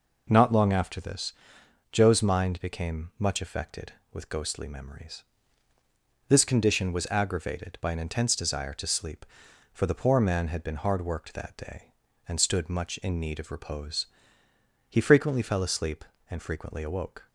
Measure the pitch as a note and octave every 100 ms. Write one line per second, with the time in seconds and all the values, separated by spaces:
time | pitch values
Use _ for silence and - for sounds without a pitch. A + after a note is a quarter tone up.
0 | _ _ - A2 A#2 A2 G#2 F#2+ F2+ -
1 | E2+ F2 - - - - _ _ _ -
2 | A2 A2+ G#2 F#2 F#2 F2 F2+ - E2+ D#2+
3 | E2 _ G2+ - - - D2 - - -
4 | _ E2+ - D#2 D2+ - C#2+ C#2 C2+ C#2+
5 | E2 - _ _ _ _ _ _ _ _
6 | _ _ _ C#3 - B2 G#2+ - F#2 F2
7 | - G#2 G2+ F2+ - D2+ - - F2 E2
8 | E2 - A#2+ - F2 C#2+ C#2 - - -
9 | D#2+ - - - - - _ - F2+ E2
10 | B2+ C3+ G2+ F2 E2+ E2 D#2+ D2+ G2+ G2
11 | F2 D#2+ - - - - - - - _
12 | _ _ - E2+ - F#2+ D#2+ F2+ E2+ -
13 | G2+ F2 D#2+ D2+ D#2 D2+ - D2+ D2 -
14 | - _ _ _ _ _ _ _ _ -
15 | - D3 D3+ C3 G#2+ G2+ F2+ - E2 D#2
16 | - _ _ E2+ - D#2+ - D#2+ D#2 F2+
17 | D#2+ - _